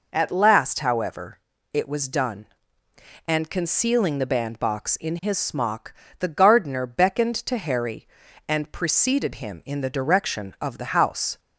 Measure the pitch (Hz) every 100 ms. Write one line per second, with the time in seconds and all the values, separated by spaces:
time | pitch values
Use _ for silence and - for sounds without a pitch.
0 | _ 156 165 180 214 190 127 - 139 120
1 | 101 - 90 - _ _ _ 147 135 143
2 | 139 143 127 101 107 _ _ _ _ _
3 | - - - 160 160 185 170 - 233 240
4 | 190 143 127 127 113 110 117 107 - -
5 | 160 170 208 196 - 147 113 110 - -
6 | - - 175 151 190 233 151 131 127 120
7 | 185 214 233 226 - 240 160 123 120 110
8 | _ _ - - - 151 151 - 165 -
9 | - 277 151 123 120 85 - 143 135 135
10 | 131 190 - - 98 - 143 123 123 180
11 | 139 - - - _